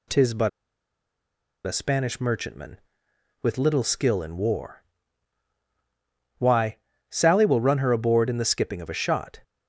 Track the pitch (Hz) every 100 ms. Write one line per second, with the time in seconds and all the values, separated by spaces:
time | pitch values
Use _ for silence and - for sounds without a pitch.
0 | _ - 123 113 110 _ _ _ _ _
1 | _ _ _ _ _ _ 95 - - 135
2 | 123 - 123 113 - 60 73 - _ _
3 | _ _ _ _ 120 127 147 147 117 -
4 | 131 98 80 85 107 92 64 - _ _
5 | _ _ _ _ _ _ _ _ _ _
6 | _ _ _ _ 123 120 110 - _ _
7 | _ - 165 196 214 123 127 143 135 117
8 | 117 117 117 120 113 - 110 90 82 -
9 | - 151 - - _ _